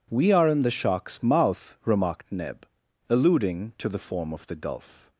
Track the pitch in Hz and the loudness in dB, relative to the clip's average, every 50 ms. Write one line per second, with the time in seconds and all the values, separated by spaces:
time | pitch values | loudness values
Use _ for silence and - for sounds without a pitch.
0 | _ _ 117 120 165 202 202 180 165 156 151 147 131 123 - - - 110 92 90 | _ _ -2 0 2 4 4 6 4 4 2 2 0 0 -2 0 0 0 0 0
1 | _ - - - - 117 139 170 151 104 92 - - - - _ _ 117 107 98 | _ -8 -8 -2 0 2 2 4 2 2 0 -4 -10 -20 -20 _ _ 0 0 2
2 | 95 87 80 - - _ 101 92 82 71 55 _ - _ _ _ _ _ _ _ | 2 -2 -4 -6 -12 _ -8 -8 -8 -8 -10 _ -20 _ _ _ _ _ _ _
3 | _ _ 117 127 135 175 180 139 107 92 87 87 101 113 _ - - 107 95 101 | _ _ 0 2 4 2 2 2 0 -2 -4 -6 -10 -12 _ -8 -8 -6 -6 -6
4 | - - 98 90 82 78 80 80 - - 90 78 - 78 65 - - - - - | -8 -6 -8 -6 -6 -6 -8 -10 -10 -12 -12 -8 -8 -8 -8 -8 -12 -20 -20 -20
5 | - _ _ | -20 _ _